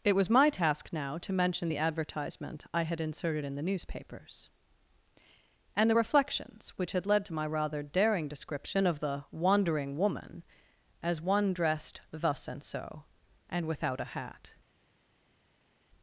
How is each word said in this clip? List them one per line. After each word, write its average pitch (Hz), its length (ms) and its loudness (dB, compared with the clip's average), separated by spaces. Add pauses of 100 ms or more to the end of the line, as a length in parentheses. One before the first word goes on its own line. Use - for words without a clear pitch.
It 208 120 4
was 190 160 4
my 269 180 6
task 160 420 0
now 147 280 -4
to - 140 -4
mention 180 360 0
the 156 100 -2
advertisement 151 840 -4 (100)
I 165 100 2
had 160 180 -2
inserted 156 440 -2
in 139 120 -4
the 143 80 -4
newspapers, - 840 -6 (1300)
and 220 140 4
the 226 60 6
reflections - 840 2
which 180 160 -2
had 185 160 0
led 208 200 4
to 175 60 -6
my 156 140 -2
rather 151 340 -2
daring 175 460 2
description 151 600 -2
of 156 120 2
the 143 320 -2
wandering 160 680 2
woman 170 460 -2 (580)
as 165 200 0
one 196 320 2
dressed 160 480 -2 (100)
thus 156 380 0
and 131 120 -6
so, - 440 -6 (440)
and 170 180 -2
without 147 340 0
a 123 100 -4
hat. - 440 -8 (1500)